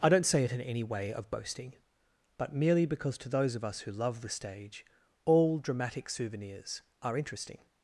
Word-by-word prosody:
I 160 - +9
don't 185 0 +8
say 155 -6 +6
it 120 - 0
in 125 0 -2
any 120 -2 -3
way 110 -2 -3
of 115 -3 -8
boasting, 130 +1 -6 0.6
but - - -4
merely 170 +4 +5
because 145 -4 -2
to 130 - -11
those 135 -1 +2
of 120 - -6
us 105 -2 -4
who 105 - -8
love 115 +3 -2
the 110 - -8
stage 100 0 -8 0.4
all 160 0 +7
dramatic 125 -5 -3
souvenirs 105 -5 -6 0.2
are - - -1
interesting. - - -6
125 Hz, 190 wpm, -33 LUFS, 110-145 Hz, 0.6 s, I